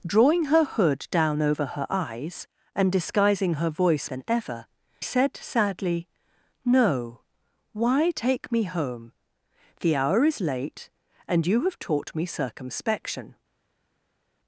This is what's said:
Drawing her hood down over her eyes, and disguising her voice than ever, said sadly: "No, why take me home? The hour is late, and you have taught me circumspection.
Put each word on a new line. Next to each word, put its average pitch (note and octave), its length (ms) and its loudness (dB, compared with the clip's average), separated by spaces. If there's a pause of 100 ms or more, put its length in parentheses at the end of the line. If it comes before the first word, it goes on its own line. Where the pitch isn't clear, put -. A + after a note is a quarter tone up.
Drawing C4+ 420 4
her D4+ 180 4
hood D#3+ 480 0
down D#3 320 2
over D3 240 0
her C#3+ 240 -6
eyes, C#3+ 560 -6 (280)
and F#3+ 160 2
disguising G3 640 2
her D#3+ 140 -2
voice D#3+ 400 0
than C3 220 -8
ever, C3+ 400 -4 (320)
said - 380 -2
sadly: F#3 720 -2 (580)
"No, D3+ 560 2 (540)
why C4 400 2
take - 360 -2
me A3+ 120 2
home? B2+ 500 -4 (680)
The D#3+ 140 2
hour D3+ 300 2
is D4+ 160 0
late, C#3 480 -4 (380)
and E3+ 200 2
you A#3 180 2
have F#4 140 -2
taught - 360 -4
me D#3+ 100 -2
circumspection. B2+ 1120 -6 (1080)